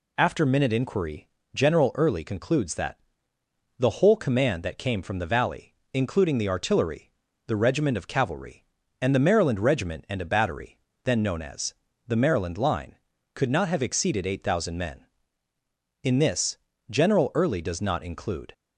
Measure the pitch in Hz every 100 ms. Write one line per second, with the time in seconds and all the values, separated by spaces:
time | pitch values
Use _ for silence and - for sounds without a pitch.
0 | _ - 165 - 143 135 139 110 127 107
1 | 80 73 _ _ _ - 139 170 127 -
2 | 160 90 76 92 - 160 92 - 78 -
3 | _ _ _ _ _ _ _ - 120 -
4 | 196 214 - 123 135 87 90 - 131 107
5 | - 95 85 117 110 - - _ _ 131
6 | 131 196 180 131 101 92 - 202 87 71
7 | _ _ _ _ - 107 113 135 147 110
8 | - 139 113 71 64 - _ _ _ _
9 | 131 135 147 226 160 101 117 156 90 80
10 | - 98 85 101 107 71 - _ _ _
11 | - 117 104 82 76 62 - _ _ _
12 | - 113 139 139 90 85 139 92 62 _
13 | _ _ _ - 131 147 190 170 123 -
14 | 190 110 92 98 - 87 82 85 85 67
15 | _ _ _ _ _ _ _ _ _ _
16 | 131 127 147 87 - - _ _ - 110
17 | 180 208 139 139 175 92 87 85 101 87
18 | 87 82 - 80 60 _ _